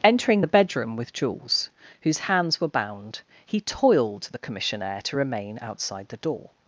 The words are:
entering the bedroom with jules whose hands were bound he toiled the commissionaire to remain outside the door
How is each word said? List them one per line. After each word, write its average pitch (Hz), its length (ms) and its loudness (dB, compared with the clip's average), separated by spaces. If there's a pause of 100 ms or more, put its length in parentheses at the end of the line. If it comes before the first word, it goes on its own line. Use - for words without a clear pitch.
entering 220 380 6
the 170 80 2
bedroom 139 480 2
with 120 160 -6
jules - 580 -4 (340)
whose 156 160 2
hands 175 420 0
were 165 80 0
bound 104 520 -4 (240)
he 214 140 -2
toiled 131 720 2
the - 80 -10
commissionaire 98 640 -6
to - 140 -4
remain 113 460 -4
outside 101 480 -10
the 117 80 -12
door 120 340 -6 (180)